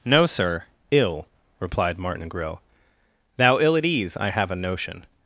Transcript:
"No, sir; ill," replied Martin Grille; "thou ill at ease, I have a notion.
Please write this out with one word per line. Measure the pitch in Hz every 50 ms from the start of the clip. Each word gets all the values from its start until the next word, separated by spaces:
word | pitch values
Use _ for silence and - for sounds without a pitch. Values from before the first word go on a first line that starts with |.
| _
"No, | 120 139 151 170
sir; | 165 - - 95 87 85 82 - _ _ _ _ _
ill," | 143 143 123 92 82 73 - _ _ _ _ _ _ _
replied | 92 87 - - 92 87 87
Martin | 92 90 92 90 - 82
Grille; | 82 - 87 80 80 82 - _ _ _ _ _ _ _ _ _ _ _ _ _ _ _
"thou | - 127 127 135 131
ill | 151 156 160
at | 160 151
ease, | 170 170 127 98 87 -
I | - 98 101
have | - 110 101 92
a | 92
notion. | 90 90 92 92 90 - - 90 90 - _ _ _ _